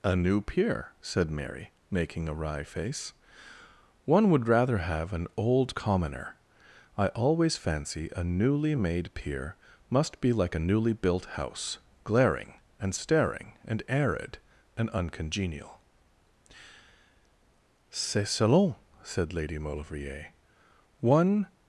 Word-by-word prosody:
'A 90 - +3
new 95 +3 +3
peer,' - - -1
said 90 -4 -1
Mary, 75 -3 -8 0.2
making 85 -2 -2
a 75 - -4
wry 75 -2 -5
face. - - -6 0.9
'One 185 +8 +7
would 125 -7 +4
rather 115 0 +5
have 80 +1 -3
an 85 0 -4
old 125 +3 +2
commoner. 85 - -2 0.6
I - - +3
always 160 +7 +3
fancy 80 - -4
a 90 - -4
newly 135 - +2
made 90 - -1
peer 70 -3 -7 0.3
must 135 +6 +1
be 125 -2 +3
like 90 -5 0
a 80 0 -2
newly 110 +4 +3
built 90 -4 0
house, - - -5 0.2
glaring, - - +2 0.2
and 95 -1 -2
staring, 150 -8 +1
and 110 -1 -3
arid 135 -2 0 0.4
and 115 0 -1
uncongenial.' 85 -2 -5 2.1
'C'est 105 0 -1
selon,' 165 - +5 0.3
said - - -3
Lady 80 -2 -4
Maulevrier. 75 -1 -9 0.7
'One 180 - +5
95 Hz, 120 wpm, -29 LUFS, 80-125 Hz, 2.1 s, One